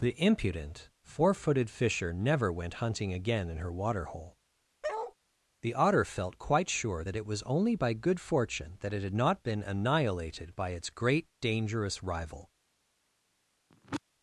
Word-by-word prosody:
The 120 +3 +1
impudent, 95 - +1
four 185 +6 +4
footed 135 -10 +2
fisher 110 -6 +1
never 110 - +2
went 85 +1 -7
hunting 110 -4 -1
again 95 -1 -1
in 80 - -8
her 90 +1 -5
water 100 +7 -2
hole. - - -13 1.3
The - - -1
otter - - +6
felt - - -5
quite 185 -2 +2
sure 105 - 0
that 95 +4 -6
it 110 -1 -4
was 105 0 -4
only 195 - +3
by 120 - +2
good 175 +12 +1
fortune 105 - -1
that 100 +1 -5
it 100 -1 -3
had 100 +1 -4
not 190 - +3
been 105 -3 -2
annihilated 100 - 0
by 95 -3 -3
its 85 -1 -6
great, 140 +7 +2
dangerous 110 -4 -1
rival. 85 -3 -7
105 Hz, 150 wpm, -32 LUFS, 90-125 Hz, 1.3 s, otter